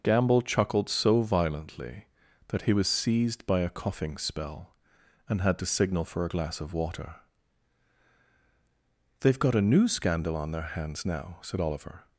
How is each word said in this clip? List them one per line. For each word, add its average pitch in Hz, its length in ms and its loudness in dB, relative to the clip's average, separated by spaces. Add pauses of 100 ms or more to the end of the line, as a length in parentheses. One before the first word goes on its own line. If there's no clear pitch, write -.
Gamble 123 380 4
chuckled 104 480 0
so 113 320 4
violently 78 840 -4 (400)
that - 160 -4
he 107 100 2
was 101 160 2
seized 117 580 0
by 92 140 2
a 87 100 0
coughing 78 460 -6
spell, 76 580 -8 (540)
and 98 140 0
had 92 160 2
to 90 80 -4
signal 92 380 0
for 87 200 -4
a 85 40 -2
glass 82 320 -4
of 76 120 -8
water. 80 440 -6 (2000)
"They've 135 180 4
got 131 160 2
a 107 80 4
new 151 260 6
scandal 82 480 0
on 78 160 -4
their 80 220 -6
hands 78 300 -6
now," 85 380 -6
said - 180 -6
Oliver. 78 440 -4 (160)